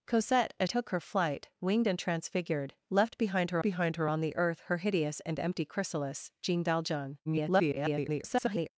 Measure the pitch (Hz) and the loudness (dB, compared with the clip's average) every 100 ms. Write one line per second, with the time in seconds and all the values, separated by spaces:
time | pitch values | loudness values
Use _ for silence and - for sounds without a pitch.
0 | - 233 - 254 214 - 185 240 - 175 | 2 0 4 2 2 0 0 0 -2 -4
1 | - 202 165 143 - _ 185 214 226 180 | -2 0 0 -2 -10 _ 2 4 2 0
2 | - 165 - 185 170 151 143 _ _ 190 | 0 -2 -2 -4 -2 -2 -2 _ _ 2
3 | 226 - 214 185 175 175 202 180 170 160 | 2 2 0 2 0 0 0 0 0 0
4 | 156 156 160 - 170 165 - 175 202 190 | 0 0 -2 0 -2 -2 -4 -2 0 0
5 | 151 - - 160 165 - 156 - 190 156 | 0 -4 -6 -4 -2 -4 -4 -4 -4 -4
6 | 139 135 - _ - 175 170 165 160 151 | -4 -8 -14 _ -2 0 2 0 0 -4
7 | 139 143 156 156 151 190 160 135 151 147 | -4 -8 -2 0 4 4 4 0 -2 -2
8 | 143 151 - 247 233 196 - | -2 -4 -2 -2 0 -2 -4